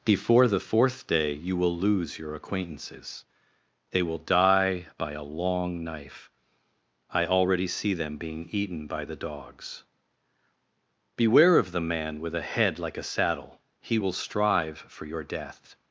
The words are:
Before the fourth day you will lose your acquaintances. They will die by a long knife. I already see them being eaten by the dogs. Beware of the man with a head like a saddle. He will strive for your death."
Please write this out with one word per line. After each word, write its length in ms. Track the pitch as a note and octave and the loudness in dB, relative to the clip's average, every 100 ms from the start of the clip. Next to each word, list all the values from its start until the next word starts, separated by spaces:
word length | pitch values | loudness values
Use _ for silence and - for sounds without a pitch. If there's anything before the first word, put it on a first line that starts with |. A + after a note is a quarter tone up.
Before 440 | - G2+ - A#2+ B2 | 4 2 4 6 6
the 120 | F#2+ | 2
fourth 460 | - A2 B2+ B2+ | 2 2 2 0
day 280 | - E2 D2+ | -2 0 0
you 220 | D2 F2 | -2 -2
will 220 | F2+ F2+ E2+ | 2 0 2
lose 400 | G2+ G2+ D#2+ - | 2 2 -2 -6
your 160 | D#2 | -8
acquaintances. 880 | D2+ - G2 F2 C#2+ - C2+ - - _ _ _ _ _ _ _ | -8 -4 -4 -4 -8 -12 -14 -14 -16 _ _ _ _ _ _ _
They 100 | F#2 | 0
will 160 | F2 E2 | 0 -2
die 720 | - F2+ F#2+ F#2+ F#2+ F2+ F2 - | 2 4 6 6 2 0 -6 -6
by 140 | D#2 | -6
a 120 | D2+ | -4
long 600 | D2 D#2 F2+ F2+ F2+ F2 | -6 -2 0 0 0 -4
knife. 460 | E2 D#2 D2 - - _ _ _ _ _ _ _ _ | -6 -8 -12 -18 -20 _ _ _ _ _ _ _ _
I 140 | F2 | -2
already 420 | E2+ F#2 F#2 F2+ F2+ | 2 4 4 2 0
see 260 | - G#2+ | -2 -2
them 240 | F2+ D#2 D2+ | -2 -4 -4
being 300 | E2 D#2+ E2+ | -8 -8 -4
eaten 360 | G#2 G2+ E2+ D2+ | -4 -2 -6 -6
by 160 | D#2 | -6
the 140 | D2 D2+ | -6 -6
dogs. 680 | D#2+ C#2+ B1 - - - _ _ _ _ _ _ _ _ _ _ _ _ _ - | -8 -8 -12 -16 -16 -16 _ _ _ _ _ _ _ _ _ _ _ _ _ 0
Beware 420 | A2+ B2 F3 E3 | 4 6 8 6
of 140 | F2+ | 2
the 80 | F2 | -2
man 400 | E2 E2 D#2 D2+ | -2 -2 -4 -4
with 140 | D#2+ | -4
a 80 | E2 | -4
head 360 | D#2 - G#2 D#2+ | -4 0 0 0
like 180 | E2+ - | -6 -6
a 60 | |
saddle. 580 | - - F2 D#2 B1+ - _ _ | -8 -2 0 0 -6 -20 _ _
He 180 | - A2+ | -2 0
will 160 | F#2+ | 0
strive 680 | F2+ - G#2 G#2 F#2+ D#2+ D#2 | -4 -6 0 2 2 -2 -8
for 260 | - - | -18 -14
your 180 | D#2 D#2+ | -8 -8
death." 540 | D2+ E2 D2 - - - _ | -6 -8 -8 -14 -20 -20 _